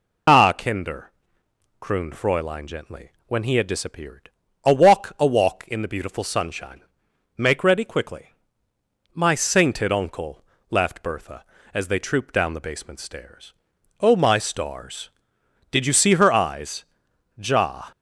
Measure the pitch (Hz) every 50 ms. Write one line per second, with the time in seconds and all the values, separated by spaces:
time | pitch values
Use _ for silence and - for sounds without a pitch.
0 | _ _ _ _ _ 156 147 127 107 92 87 - - 123 110 95 87 82 73 64
1 | - _ _ _ _ _ _ _ _ _ _ _ _ _ _ _ - - 104 92
2 | 85 78 - - - 104 90 82 80 80 76 76 76 73 85 78 73 _ - -
3 | - _ _ _ _ _ 120 117 110 127 131 120 104 92 92 - - - - -
4 | 76 67 - - _ - _ _ _ _ _ _ _ 139 139 131 165 196 196 -
5 | - - - - 147 139 123 113 95 92 - _ - - 117 110 107 - 104 95
6 | 90 95 - - 101 - - 110 87 82 - - - 69 67 - _ _ _ _
7 | _ _ _ _ _ _ _ - 117 127 139 - - 185 185 - - - - 147
8 | - - - - - _ _ _ _ _ _ _ _ _ _ _ _ _ _ _
9 | _ _ _ 170 170 170 160 - - - - 196 175 139 110 - 107 98 101 101
10 | 92 82 - - 82 76 69 _ _ _ _ _ _ _ 117 101 90 82 - -
11 | - 87 78 73 - - 73 62 _ _ _ _ _ - - 104 95 87 101 92
12 | - - - 139 - _ - 95 87 82 82 78 - 78 76 - - - 76 -
13 | - - - 71 - - - _ - - _ _ _ _ _ _ _ _ _ _
14 | 196 220 240 185 151 117 107 107 - - - - 78 71 67 64 62 - - -
15 | - - _ _ _ _ _ _ _ _ _ _ _ _ - 135 127 139 139 -
16 | - 202 196 160 202 185 117 110 90 73 69 71 76 - - - _ _ _ _
17 | _ _ _ _ _ _ _ - 101 104 135 117 95 71 64 64 - - - _